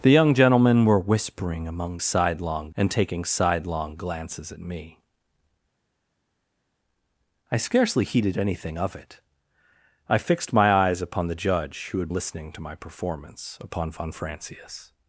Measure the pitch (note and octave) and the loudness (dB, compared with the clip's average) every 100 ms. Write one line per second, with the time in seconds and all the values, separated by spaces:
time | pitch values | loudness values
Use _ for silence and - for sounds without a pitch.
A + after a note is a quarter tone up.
0 | C3 D3 D#3 C3 C3 B2 B2 A#2+ A2 G#2 | 8 6 6 6 6 8 6 6 6 4
1 | F#2 A2 - - F2+ E2 E2 E2+ F2 F2 | 4 0 0 -6 -6 -4 -6 -6 -6 -6
2 | - F#2 F2 E2 E2+ D#2+ D#2 F#2 G2 - | -2 2 2 0 -4 -6 -6 -2 0 0
3 | G2 E2+ E2+ - F2 E2+ E2+ D#2+ D#2 D#2 | -2 -2 -4 0 2 2 -2 -6 -6 -8
4 | F2 E2 E2 - D#2 E2 F2 E2+ E2 _ | -8 -8 -10 -12 -14 -14 -10 -10 -12 _
5 | _ _ _ _ _ _ _ _ _ _ | _ _ _ _ _ _ _ _ _ _
6 | _ _ _ _ _ _ _ _ _ _ | _ _ _ _ _ _ _ _ _ _
7 | _ _ _ _ _ A#2 - B3 A3 C3 | _ _ _ _ _ -4 2 2 2 2
8 | G2+ B2 G#2 F#2+ G2+ F2+ E2 E2 F#2+ D2+ | 2 2 2 0 -2 -2 -6 -4 -6 -6
9 | - - _ _ _ _ _ _ _ _ | -20 -20 _ _ _ _ _ _ _ _
10 | - A2 - E3+ - A2+ G#2 G2 F#2 F2+ | -2 -2 0 -2 2 4 6 6 4 0
11 | F2+ F#2 E2+ E2 F#2+ F2 D2 - - F#2+ | -4 -4 -4 -2 0 0 -2 -12 -6 -6
12 | E2 F2 - D#2+ D#2 - D#2 D#2 E2+ - | -4 -4 -6 -10 -14 -12 -14 -14 -16 -8
13 | F2+ D#2 - - - - - F#2+ D#2+ D#2 | -6 -6 -12 -16 -16 -16 -10 -6 -6 -6
14 | D#2+ - E2 D#2 - - - - - _ | -8 -8 -10 -10 -14 -16 -18 -18 -20 _